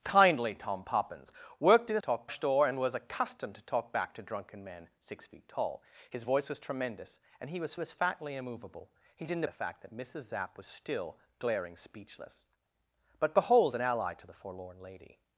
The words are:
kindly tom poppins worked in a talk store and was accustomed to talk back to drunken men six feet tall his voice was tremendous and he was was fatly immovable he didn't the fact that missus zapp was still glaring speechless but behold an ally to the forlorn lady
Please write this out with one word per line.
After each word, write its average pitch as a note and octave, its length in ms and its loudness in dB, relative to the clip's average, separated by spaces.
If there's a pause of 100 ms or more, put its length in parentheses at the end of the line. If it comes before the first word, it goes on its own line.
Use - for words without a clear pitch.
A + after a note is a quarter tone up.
kindly D#3 520 6
tom F#2+ 280 -6
poppins E2+ 480 -2 (280)
worked A3+ 320 8
in G#3+ 40 0
a G#3+ 60 0
talk B2 300 -2
store C#3 360 4
and C3+ 140 0
was B2+ 160 2
accustomed - 600 -6
to G#2+ 80 -18
talk - 280 -2
back G#2+ 240 -2
to G#2+ 80 -12
drunken G2+ 400 -8
men F2 240 -14 (140)
six - 260 -14
feet - 220 -20
tall F#2+ 340 -4 (260)
his A#2+ 140 -8
voice C3+ 260 0
was C#3 100 -6
tremendous B2+ 600 -6 (220)
and C3+ 80 -10
he F3 100 -6
was E3 180 -6
was E3+ 160 -6
fatly D3+ 460 -4
immovable A#2 520 -10 (280)
he E3 80 -10
didn't E3+ 220 -2
the - 120 -10
fact F2 220 -6
that - 120 -16
missus B2 360 -10
zapp G2 300 -6
was G2 80 -14
still F#2+ 500 -6 (220)
glaring F#2+ 380 -2
speechless - 680 -16 (720)
but D#3 140 2
behold G3+ 420 6
an A#2 60 -2
ally A#2 340 0
to - 120 -18
the F2+ 80 -18
forlorn F#2 460 -12
lady F#2 380 -16 (180)